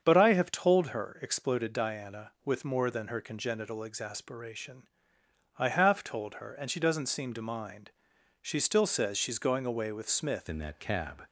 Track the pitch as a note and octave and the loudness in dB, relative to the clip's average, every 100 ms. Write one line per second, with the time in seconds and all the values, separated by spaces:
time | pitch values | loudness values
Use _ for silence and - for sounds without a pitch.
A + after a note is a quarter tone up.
0 | - E3+ A3 F#3 F3 - F3+ F#3 D3+ A#2+ | 8 10 10 6 2 2 6 6 4 -4
1 | G2 - B2+ - - B2 A2+ A2+ A2 G#2+ | -6 -8 -6 -4 0 0 0 -2 -2 -4
2 | G2+ G#2 G#2+ _ - B2+ D3 B2+ B2 A#2 | -10 -12 -16 _ -2 -2 0 0 0 -2
3 | G#2 A#2 - A2 A#2+ A2+ G#2+ A2 A2 G#2+ | -6 -8 -8 -6 -4 -4 -6 -8 -8 -8
4 | G#2+ G#2 - A#2+ A#2 A2 - C3 _ _ | -10 -10 -12 -12 -12 -12 -14 -18 _ _
5 | _ _ _ _ _ - B2+ E3+ G3 G3+ | _ _ _ _ _ -2 0 6 4 4
6 | - A#2 G#2 - A2 A#2+ C3+ E3+ D#3+ D#3 | -2 -6 -6 -10 -14 -10 -8 0 0 0
7 | C3 - C3 A2+ A2+ A2+ G#2 G#2 G#2 _ | -4 -6 -6 -6 -6 -8 -8 -14 -20 _
8 | _ _ _ _ - D3+ - G#3+ G#3 - | _ _ _ _ -6 -2 2 2 2 0
9 | G#2 G2+ - A2+ C3 C3 B2+ A#2 A2 G#2+ | -2 -2 -4 -2 0 0 -2 -2 -4 -6
10 | - - D3+ A#2+ - D#2+ D2+ D2+ - G2 | -4 -2 -2 -4 -4 -6 -6 -8 -4 -2
11 | C2+ - - | -2 -10 -18